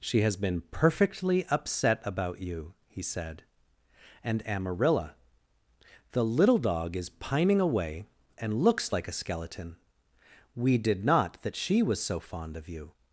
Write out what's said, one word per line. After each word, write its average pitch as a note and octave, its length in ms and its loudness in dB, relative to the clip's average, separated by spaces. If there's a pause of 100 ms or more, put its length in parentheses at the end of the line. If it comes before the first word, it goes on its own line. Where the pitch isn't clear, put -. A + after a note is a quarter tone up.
"She - 180 2
has G#2 140 2
been F2+ 260 0 (100)
perfectly F#3 760 2
upset - 540 0
about F#2 380 -4
you," E2+ 320 -8 (140)
he - 160 -10
said, D#2+ 400 -8 (800)
"and A2+ 240 0
Amarilla. F#2+ 680 0 (1000)
The A#2+ 120 2
little E3 320 4
dog E2+ 380 0
is F2+ 160 -6
pining F#3 500 0
away, F#2 460 0 (280)
and G#2+ 280 -2
looks A3+ 320 2
like F2+ 160 -2
a - 100 -8
skeleton. E2+ 560 -8 (800)
We B2 220 2
did G#2+ 280 0
not C3 380 2
that - 140 -4
she A3+ 260 2
was A#2 180 2
so F2 200 -4
fond E2 340 -8
of D#2+ 140 -10
you. D#2 240 -10 (200)